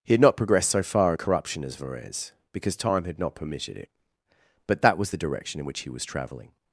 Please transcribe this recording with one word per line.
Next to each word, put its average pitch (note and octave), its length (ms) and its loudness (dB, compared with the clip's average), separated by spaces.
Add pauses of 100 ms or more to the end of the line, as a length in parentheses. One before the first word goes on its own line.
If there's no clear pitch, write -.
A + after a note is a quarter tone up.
He - 100 4
had A#2 80 6
not C#3 160 8
progressed G2+ 320 4
so G2+ 120 2
far F#2 320 4
in E2 60 0
corruption E2 480 -2
as C2 120 -10
Verres, - 560 -10 (200)
because F#2+ 240 -2
time F#2+ 280 0
had E2+ 140 -8
not E2 160 -4
permitted D2 420 -8
it, - 120 -14 (760)
but G#2 140 0
that G2+ 160 6
was G2+ 140 -2
the F#2 80 -6
direction D2 440 -6
in C#2+ 60 -6
which C#2+ 180 -8
he C#2 80 -12
was B1 140 -10
travelling. B1+ 500 -10 (180)